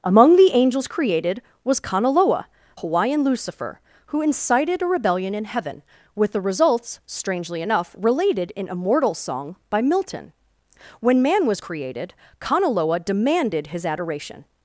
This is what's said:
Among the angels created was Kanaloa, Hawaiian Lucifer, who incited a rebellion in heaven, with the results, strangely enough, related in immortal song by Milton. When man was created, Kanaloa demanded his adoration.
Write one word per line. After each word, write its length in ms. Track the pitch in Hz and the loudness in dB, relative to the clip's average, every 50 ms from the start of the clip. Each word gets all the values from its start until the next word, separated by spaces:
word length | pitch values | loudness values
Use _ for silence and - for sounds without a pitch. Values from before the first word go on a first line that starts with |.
| - | 0
Among 320 | 180 190 220 247 302 349 | 6 8 8 8 10 10
the 140 | 359 381 359 - | 8 8 6 6
angels 340 | 247 254 262 233 269 262 | 4 2 4 2 -2 -6
created 560 | - - - 302 226 170 160 165 170 196 240 _ _ _ _ _ | -6 -4 -2 0 0 0 0 0 -2 -4 -4 _ _ _ _ _
was 160 | 247 269 - | -2 -2 -2
Kanaloa, 680 | - - 190 190 226 262 269 339 381 285 170 - - _ _ _ _ _ _ | -2 -4 -2 0 0 2 4 4 4 4 2 0 -4 _ _ _ _ _ _
Hawaiian 480 | - - 165 160 170 196 247 294 302 277 | -10 -6 -2 0 0 0 0 0 0 0
Lucifer, 560 | 277 254 - - - - _ 127 104 - _ _ _ _ _ _ | 0 0 -2 -4 -12 -10 _ -10 -10 -10 _ _ _ _ _ _
who 140 | _ - 302 | _ -4 0
incited 600 | 311 311 277 - - - 240 254 311 330 359 349 | 0 0 -2 -2 0 0 0 2 2 0 -2 -4
a 60 | 359 | -2
rebellion 480 | 349 370 339 208 196 175 185 185 190 202 | -2 -2 0 0 0 0 0 -4 -6 -6
in 80 | 208 | -6
heaven, 400 | 214 202 - 247 165 147 - - _ _ _ _ _ _ _ | -8 -6 -8 -8 -8 -8 -12 -12 _ _ _ _ _ _ _
with 160 | 208 214 202 | -2 -2 0
the 100 | - 208 | 0 -4
results, 600 | 185 196 190 190 320 330 240 247 - - - - _ | -2 -2 0 2 2 2 2 0 -4 -12 -18 -18 _
strangely 560 | - - - - 196 185 175 175 165 170 160 | -16 -14 -8 -6 -6 -6 -6 -6 -8 -8 -6
enough, 320 | 165 208 226 180 180 - - 175 | -2 -2 -2 -2 -2 -4 -10 -2
related 540 | 185 226 247 294 381 403 262 196 175 175 - | 0 0 0 2 0 0 0 0 -4 -6 -6
in 140 | - 190 - | -10 -8 -8
immortal 440 | 185 180 180 185 233 311 277 220 | -6 -6 0 0 2 2 2 0
song 440 | 165 - - - 135 127 143 147 190 _ _ _ | -2 -4 -8 -8 -8 -6 -8 -10 -14 _ _ _
by 100 | - 214 | -2 0
Milton. 500 | 240 277 339 392 370 - - - 71 160 _ _ _ _ _ _ _ _ _ _ - - - _ | 0 2 0 0 -2 -4 -10 -14 -14 -16 _ _ _ _ _ _ _ _ _ _ -20 -20 -18 _
When 200 | - 240 254 254 | 0 2 4 4
man 260 | 254 285 359 415 349 | 4 4 2 2 2
was 140 | 240 202 - | 0 0 -2
created, 540 | - - 175 156 135 131 127 117 160 185 - _ - - - _ | -6 -10 -8 -8 -8 -8 -8 -10 -10 -12 -14 _ -20 -20 -20 _
Kanaloa 640 | - - - 349 403 320 226 180 160 160 165 175 170 | -4 -2 0 0 2 0 2 0 0 0 0 -2 -2
demanded 640 | 202 196 202 220 269 320 359 294 220 165 151 151 | -2 -2 0 2 2 2 0 0 -2 -2 -4 -6
his 180 | 147 160 175 165 | -6 -10 -6 -4
adoration. 600 | 165 151 160 175 165 151 147 - - - 139 147 _ _ _ | -4 -4 -4 -4 -6 -6 -8 -10 -14 -16 -18 -20 _ _ _